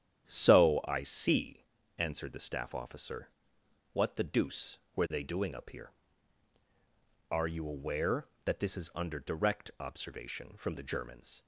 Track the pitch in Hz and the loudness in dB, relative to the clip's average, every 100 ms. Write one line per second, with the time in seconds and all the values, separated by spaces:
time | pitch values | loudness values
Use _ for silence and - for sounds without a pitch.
0 | _ _ _ - - 101 82 76 - 71 | _ _ _ 4 10 10 10 6 -2 -4
1 | 69 - - 139 62 - _ _ _ - | -2 0 2 2 0 -16 _ _ _ -6
2 | 82 73 69 65 - 65 60 64 62 - | -4 -4 -8 -6 -4 -4 -6 -8 -8 -8
3 | - 62 - _ _ _ _ _ _ 98 | -8 -8 -12 _ _ _ _ _ _ 0
4 | 104 - 82 123 71 - - - _ - | 0 0 0 2 2 -2 -4 -8 _ -2
5 | 87 76 71 87 98 64 - 60 55 _ | 0 -2 -4 -2 -2 -4 -12 -16 -16 _
6 | _ _ _ _ _ _ _ _ _ _ | _ _ _ _ _ _ _ _ _ _
7 | _ _ _ 82 82 80 76 73 71 73 | _ _ _ -2 -2 -4 -6 -6 -4 -2
8 | 87 131 - _ - - 101 - 85 - | 0 -2 -4 _ -4 -2 -2 -4 -6 -6
9 | 87 76 - 82 104 - - _ 67 - | -4 -6 -6 0 0 0 -10 _ -10 -8
10 | - - 60 - - - - 78 67 69 | -10 -10 -10 -12 -12 -8 -6 -6 -6 -6
11 | 60 60 - - | -6 -12 -14 -14